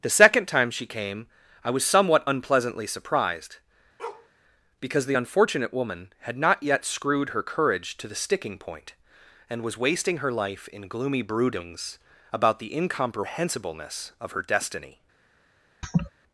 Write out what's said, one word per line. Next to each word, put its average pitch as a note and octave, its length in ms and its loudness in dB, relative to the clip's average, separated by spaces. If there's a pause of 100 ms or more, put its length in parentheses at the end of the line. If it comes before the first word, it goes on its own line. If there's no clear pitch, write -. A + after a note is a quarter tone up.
The - 80 -2
second G#3 380 8
time B2 240 2
she A2+ 160 -8
came G#2 400 -8 (360)
I A#2+ 60 -2
was B2+ 160 0
somewhat F#3 400 6
unpleasantly B2 640 2
surprised, F#2+ 680 -2 (1200)
because C3 280 -2
the C#3 100 2
unfortunate C3+ 560 2
woman F#2+ 400 -6 (100)
had A#2 160 -8
not E3 240 2
yet C#3+ 220 2
screwed C#3+ 460 -2
her G#2 120 -2
courage A2 560 -2
to A#2+ 100 -12
the G#2 80 -12
sticking A2 420 -2
point - 360 -14 (560)
and A#2 140 -6
was A2 140 -4
wasting E3 400 0
her C3 140 -2
life G2+ 420 -4
in G2+ 160 -16
gloomy B2+ 320 -2
broodings G#2 800 -2 (320)
about A2 260 4
the - 180 -10
incomprehensibleness A2 1300 -4 (100)
of A2+ 120 -8
her F#2+ 100 -4
destiny. - 600 -4 (1300)